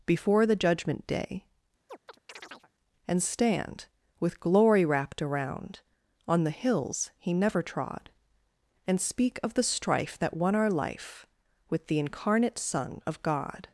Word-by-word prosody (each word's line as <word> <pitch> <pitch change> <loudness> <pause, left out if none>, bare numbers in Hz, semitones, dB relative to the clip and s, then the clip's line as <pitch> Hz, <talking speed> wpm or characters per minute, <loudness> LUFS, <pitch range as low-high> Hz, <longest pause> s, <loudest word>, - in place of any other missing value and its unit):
Before 205 +6 +4
the 220 - +5
judgment 175 -4 0
day, - - -5 1.6
And 180 +1 +1
stand, 235 +1 0 0.3
with 170 +1 -2
glory 200 +1 +6
wrapped 140 +1 -1
around 150 +8 -5 0.5
On 170 0 +3
the 155 - 0
hills 240 +10 -1
he 180 - -4
never 185 0 +2
trod, 165 - -8 0.8
And 185 0 +1
speak 250 +6 0
of 235 -1 -4
the 250 - +2
strife 255 +2 0
that 185 - -2
won 185 +5 +2
our 215 0 +3
life 155 -8 -5 0.4
With 160 0 -3
the 155 -2 +1
incarnate 210 +11 0
Son - - -3
of - - -6
God. - - -4
185 Hz, 135 wpm, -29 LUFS, 165-215 Hz, 1.6 s, glory